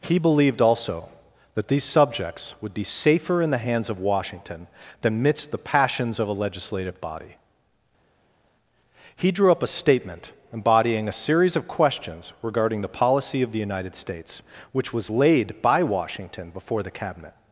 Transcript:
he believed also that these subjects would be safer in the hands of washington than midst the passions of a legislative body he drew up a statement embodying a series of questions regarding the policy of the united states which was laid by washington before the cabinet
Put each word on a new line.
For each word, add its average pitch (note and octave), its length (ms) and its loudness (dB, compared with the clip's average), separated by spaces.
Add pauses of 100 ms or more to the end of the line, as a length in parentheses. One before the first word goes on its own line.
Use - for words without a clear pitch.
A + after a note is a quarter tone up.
he F3+ 160 0
believed D3 440 4
also A2+ 480 2 (440)
that G#2+ 140 -4
these C#3 160 0
subjects A#2+ 760 0
would G#2 120 -10
be G#2+ 100 -6
safer E3 580 2
in D#3+ 100 0
the C3+ 60 0
hands A#2 320 -2
of G2+ 100 -6
washington F#2 680 -4 (340)
than A2 200 0
midst D3 300 0
the A#2+ 60 -4
passions B2+ 640 0
of A2 80 0
a G#2 60 -2
legislative F#2 680 -6
body D#2+ 380 -12 (1800)
he F#3 140 2
drew F#3+ 220 4
up E3 100 2
a A#2+ 60 -2
statement - 640 0 (200)
embodying A2+ 560 2
a G2+ 100 -4
series E3+ 380 2
of C#3+ 120 -2
questions F2 720 -2
regarding A2 420 0
the F#2+ 60 -6
policy C3 540 0
of A#2 100 -2
the A2 60 -4
united F#2+ 360 -6
states - 480 -10 (300)
which C3 200 -2
was A2+ 180 -2
laid B2+ 520 2
by C#3 220 4
washington F2+ 680 -4
before G2+ 320 -4
the F2+ 80 -8
cabinet F2 420 -10 (200)